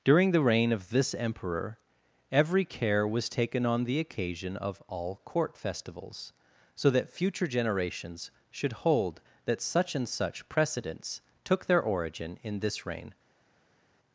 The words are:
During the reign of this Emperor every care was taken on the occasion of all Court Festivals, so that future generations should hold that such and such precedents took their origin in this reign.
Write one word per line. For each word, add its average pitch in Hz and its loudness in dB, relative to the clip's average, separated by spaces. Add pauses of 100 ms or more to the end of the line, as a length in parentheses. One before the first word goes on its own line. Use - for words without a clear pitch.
During 180 6
the 165 4
reign 117 6
of 101 -2
this 127 2
Emperor 104 -4 (540)
every 165 4
care 104 2
was 113 -2
taken 123 0
on 120 2
the 127 0
occasion 92 -4
of 98 -6
all 90 -6
Court - -2
Festivals, - -10 (420)
so - 4
that 123 2
future 185 -2
generations 98 -2 (180)
should - -4
hold 110 0 (240)
that 120 -2
such - 0
and 127 -2
such - -6
precedents - -4 (220)
took - -2
their 180 4
origin 87 -2
in 104 -4
this 104 -2
reign. 87 -8 (1000)